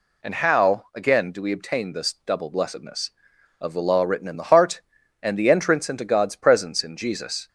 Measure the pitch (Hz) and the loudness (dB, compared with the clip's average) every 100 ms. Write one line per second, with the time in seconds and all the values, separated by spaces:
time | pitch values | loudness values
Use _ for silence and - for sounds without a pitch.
0 | _ _ 107 95 165 139 95 101 _ 117 | _ _ -12 -4 0 4 4 2 _ -6
1 | 127 131 90 92 101 101 - 135 98 85 | 2 2 0 -6 -4 -6 -4 -6 -4 -6
2 | 80 - - 92 82 92 85 - - - | -8 -8 -6 -4 -4 -4 -4 -6 -14 -10
3 | - _ _ _ _ _ 87 85 87 92 | -12 _ _ _ _ _ -8 -4 2 2
4 | 90 95 92 82 - 165 180 - _ _ | 2 -2 -6 -12 4 6 6 -4 _ _
5 | _ _ 107 101 110 180 175 156 - 127 | _ _ -4 0 4 4 4 0 -2 -8
6 | 107 107 101 - 139 117 90 - 82 82 | 0 2 2 2 4 4 2 -6 -8 -8
7 | 120 92 58 - - | -6 -6 -8 -10 -10